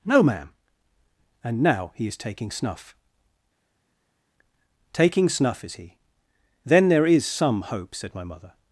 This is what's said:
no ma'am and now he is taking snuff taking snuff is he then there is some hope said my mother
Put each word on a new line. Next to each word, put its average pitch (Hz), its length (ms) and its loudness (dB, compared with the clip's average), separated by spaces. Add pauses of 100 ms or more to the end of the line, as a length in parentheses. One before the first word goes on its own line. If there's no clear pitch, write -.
no 254 200 4
ma'am 92 280 0 (920)
and 117 180 -4
now 104 340 0
he 110 120 -6
is 101 120 -8
taking 104 340 -10
snuff - 440 -10 (2000)
taking 175 360 2
snuff 123 360 -2
is - 100 -16
he 85 240 -20 (680)
then 185 240 6
there 156 180 4
is 165 180 4
some 117 380 -2
hope 95 320 -10
said - 200 -14
my 92 100 -12
mother 85 280 -16 (180)